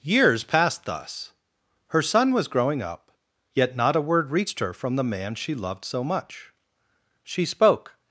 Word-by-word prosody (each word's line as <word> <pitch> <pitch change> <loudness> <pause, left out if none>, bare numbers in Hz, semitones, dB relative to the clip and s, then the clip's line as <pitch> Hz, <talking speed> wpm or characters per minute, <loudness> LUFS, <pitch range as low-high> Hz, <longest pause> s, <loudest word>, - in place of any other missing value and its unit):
Years 165 - +5
passed 160 +8 +2
thus; - - -8 0.6
her 160 - +3
son 220 - +3
was 230 -5 +1
growing 135 +2 0
up, 85 -6 -10 0.4
yet 130 -1 +1
not 125 +5 +2
a 160 - +3
word 165 -1 +1
reached 190 +5 -1
her 90 - -3
from 130 +6 -4
the 135 - 0
man 105 -2 -5
she 155 +8 -5
loved 95 -7 -7
so 125 -1 -4
much. - - -6 0.7
She 180 - -3
spoke 215 +6 +3
135 Hz, 170 wpm, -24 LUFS, 115-170 Hz, 0.7 s, Years